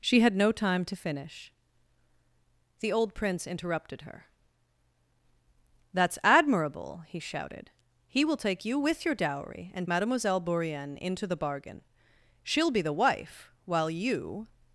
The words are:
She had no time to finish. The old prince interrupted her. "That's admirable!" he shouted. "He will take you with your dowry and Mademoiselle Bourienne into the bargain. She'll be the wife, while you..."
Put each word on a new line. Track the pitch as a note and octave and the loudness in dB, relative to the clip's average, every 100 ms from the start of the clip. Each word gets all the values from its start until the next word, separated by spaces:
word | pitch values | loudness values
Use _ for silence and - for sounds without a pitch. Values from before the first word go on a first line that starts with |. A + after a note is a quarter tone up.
She | - B3 | 6 6
had | A#3 | 6
no | G3 G#3 | 6 2
time | A3+ G#3 F3+ | 2 0 0
to | F3 | -2
finish. | F#3+ F3 C#3+ C#3+ - - _ _ _ _ _ _ _ _ _ _ _ _ _ | -6 -6 -8 -10 -16 -20 _ _ _ _ _ _ _ _ _ _ _ _ _
The | A3 | 0
old | A3 A3 | 0 0
prince | - G#3 F3+ | 0 -2 -2
interrupted | - F3 F3 D#3+ - C3+ | -6 -6 -4 -4 -6 -14
her. | D3 - - _ _ _ _ _ _ _ _ _ _ _ _ _ _ _ _ | -14 -18 -20 _ _ _ _ _ _ _ _ _ _ _ _ _ _ _ _
"That's | F3+ F3 - | 2 2 4
admirable!" | G3+ C#4 D4+ G3+ D3+ - C2+ E3+ | 6 6 6 2 0 -4 -12 -12
he | D#3+ E3+ | -12 -12
shouted. | - D3+ C#2 - - _ _ _ _ | -8 -8 -8 -12 -18 _ _ _ _
"He | B3+ | 2
will | D4+ D4+ | 2 2
take | G#3+ F#3 | 0 -2
you | G#3+ C#4 | -2 0
with | C#4+ E4 | 0 0
your | E4+ | -2
dowry | B3+ D#3+ C#3+ - - F3 | 0 -2 -2 -10 -12 -10
and | F#3 F3+ | -8 -2
Mademoiselle | F3 G#3+ B3+ G#3+ F#3 | 0 0 0 0 0
Bourienne | E3+ E3+ E3 D3 C#3 C#3+ | 0 0 0 -4 -8 -6
into | F3+ F#3 G3 | -4 -4 -4
the | E3+ | -2
bargain. | D3 C#3+ - - _ _ _ _ _ _ | -2 -4 -10 -18 _ _ _ _ _ _
She'll | - D4 E4 | -2 2 2
be | A3+ | 2
the | D#3 | 0
wife, | D3 B3 - - - - _ | 2 2 2 -6 -18 -20 _
while | - E3 D#3+ | -2 0 0
you..." | E3 A#3 F3+ E2 F3 A3 _ _ | -2 -2 -2 -4 -10 -12 _ _